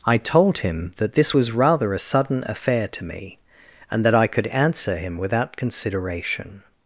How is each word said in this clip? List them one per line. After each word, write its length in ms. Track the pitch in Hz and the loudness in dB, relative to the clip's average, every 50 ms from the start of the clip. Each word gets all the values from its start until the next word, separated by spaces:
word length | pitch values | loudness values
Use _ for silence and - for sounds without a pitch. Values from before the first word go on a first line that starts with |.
| - | 2
I 120 | 113 120 | 2 0
told 420 | 110 - - - 160 190 202 - - | 2 0 4 4 4 4 4 2 0
him 340 | - 90 82 82 87 90 - | -2 -4 -2 -4 -6 -8 -4
that 160 | - 110 107 - | -4 -4 0 2
this 240 | 147 151 - - | 2 2 4 4
was 180 | 139 120 117 | 2 2 2
rather 400 | 113 117 127 151 170 147 123 101 | 0 2 2 2 2 2 0 -2
a 80 | 98 92 | -2 -2
sudden 440 | - - - 135 135 - 135 127 - | -2 0 0 0 0 0 -4 -4 -4
affair 400 | - 107 - - - 123 117 107 92 | -6 -8 -4 -2 0 0 0 -2 -4
to 160 | - - 95 | -8 -10 -10
me, 340 | 82 80 - 98 - - _ _ _ _ _ - - - _ - _ | -10 -10 -12 -14 -16 -18 _ _ _ _ _ -20 -20 -20 _ -10 _
and 140 | - 110 107 | -2 2 2
that 100 | 113 110 | 4 6
I 120 | 113 113 | 4 4
could 200 | 107 - - 104 113 | 4 0 -2 -2 -2
answer 480 | - 131 139 160 165 - - 107 92 | 0 0 0 2 2 0 -2 -2 -2
him 200 | 80 87 92 85 | -4 -4 -8 -6
without 400 | 87 95 95 113 113 127 - - | -6 -4 -2 -2 -2 -2 -4 -6
consideration. 1040 | - 131 120 - - - 107 95 98 90 92 87 87 - - - - - 92 98 101 _ _ _ _ _ | -6 -4 -2 -2 -2 -2 -2 -4 -4 -4 -4 -6 -6 -6 -6 -6 -6 -8 -14 -18 -20 _ _ _ _ _